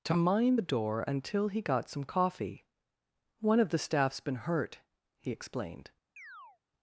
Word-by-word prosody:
to 165 Hz, -, +1 dB
mind 210 Hz, +9 st, +5 dB
the 235 Hz, -, +3 dB
door 115 Hz, -, -1 dB
until 200 Hz, +10 st, -1 dB
he 220 Hz, +2 st, -3 dB
got 130 Hz, -, 0 dB
some 140 Hz, -2 st, -6 dB
coffee. 185 Hz, +3 st, -1 dB, 0.7 s
"One 220 Hz, +1 st, +4 dB
of 225 Hz, -8 st, +4 dB
the 165 Hz, -, +2 dB
staff's 135 Hz, -3 st, +1 dB
been 140 Hz, -3 st, -3 dB
hurt," 165 Hz, +7 st, -2 dB, 0.4 s
he -, -, -6 dB
explained. -, -, -8 dB
170 Hz, 150 wpm, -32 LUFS, 135-205 Hz, 0.7 s, mind